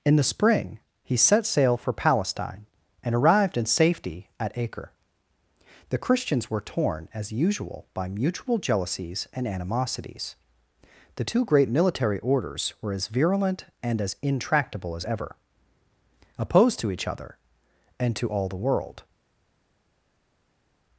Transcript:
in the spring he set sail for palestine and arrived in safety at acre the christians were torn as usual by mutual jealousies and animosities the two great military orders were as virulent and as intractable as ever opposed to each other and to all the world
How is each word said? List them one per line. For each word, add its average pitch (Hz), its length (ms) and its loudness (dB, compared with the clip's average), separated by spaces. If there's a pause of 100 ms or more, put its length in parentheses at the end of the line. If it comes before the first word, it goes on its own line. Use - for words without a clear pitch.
in 147 120 6
the 147 80 4
spring 110 560 0 (240)
he 127 120 -2
set 220 300 4
sail 127 320 4
for 123 160 -4
palestine 98 720 0 (380)
and 117 100 0
arrived 180 420 4
in 117 120 0
safety 123 640 0 (100)
at - 180 -4
acre 117 340 -6 (960)
the 127 100 -2
christians 160 500 0
were 107 120 -2
torn 82 520 -4
as 107 180 -6
usual 107 600 -2
by 92 140 -2
mutual 156 500 -2
jealousies 92 760 -2
and 127 140 -4
animosities - 880 -4 (800)
the 120 80 -2
two 240 200 2
great 143 240 6
military 131 520 2
orders 98 600 -2
were 104 140 -4
as 98 140 -4
virulent 190 580 0 (160)
and 117 180 0
as 98 220 -2
intractable 127 760 -2
as 90 80 -8
ever 110 320 -6 (1040)
opposed 190 440 4
to 104 100 -2
each - 160 -4
other - 300 -8 (600)
and 120 200 0
to 120 100 -2
all 95 220 -2
the 92 160 -6
world 85 400 -2 (1900)